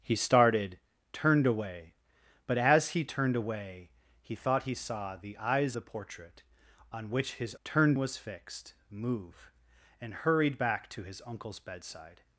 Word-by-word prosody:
He 115 - -1
started, 110 -5 +5 0.3
turned 150 -3 +4
away; 90 -8 -3 0.5
but, 125 - 0
as 150 +5 +6
he 165 +1 -1
turned 135 -2 -1
away, 100 -7 -6 0.3
he - - -10
thought 130 0 0
he 130 -1 -4
saw 105 -5 -7
the 105 +2 -14
eyes 125 +3 0
the 120 - -6
portrait, 90 -6 -13 0.5
on 110 -2 -10
which 130 +2 -2
his 120 -6 -7
turned 150 -3 +4
was 135 -1 -2
fixed, - - -12
move, 105 -4 -7 0.5
and 115 -4 -11
hurried 155 -2 +1
back - - -1
to - - -11
his 95 +1 -13
uncle's 110 -4 -11
bedside. - - -13
115 Hz, 150 wpm, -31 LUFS, 100-135 Hz, 0.5 s, as